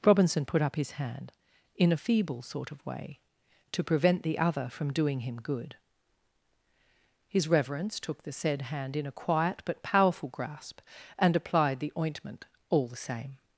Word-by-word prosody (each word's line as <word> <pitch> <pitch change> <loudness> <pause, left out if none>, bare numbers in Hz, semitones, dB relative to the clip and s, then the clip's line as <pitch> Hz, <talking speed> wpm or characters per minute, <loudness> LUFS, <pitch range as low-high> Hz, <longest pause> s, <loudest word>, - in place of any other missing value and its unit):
Robinson 190 -8 +7
put 160 +3 +1
up 150 -1 0
his 145 -4 -2
hand 125 - -7 0.4
in 175 -1 +6
a 165 - +3
feeble 175 - +1
sort 120 - -8
of - - -15
way - - -9 0.5
to - - -1
prevent 180 +3 +4
the 160 -1 -1
other 160 -6 +1
from 140 +4 -4
doing 145 -3 +1
him 120 -1 -7
good. 130 -1 -5 1.5
His 185 -5 +1
reverence 165 - +1
took 155 -1 -7
the 150 - -9
said 140 -1 -1
hand 135 0 -5
in 150 - -2
a 140 - -6
quiet 165 +5 0
but 170 - -5
powerful 185 -7 +4
grasp, 150 +4 -9 0.4
and 180 -3 +6
applied 150 -5 +2
the 150 0 -5
ointment 160 -3 -5 0.2
all 150 -7 +4
the 125 +1 -13
same. 130 +2 -8
150 Hz, 170 wpm, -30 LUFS, 135-170 Hz, 1.5 s, Robinson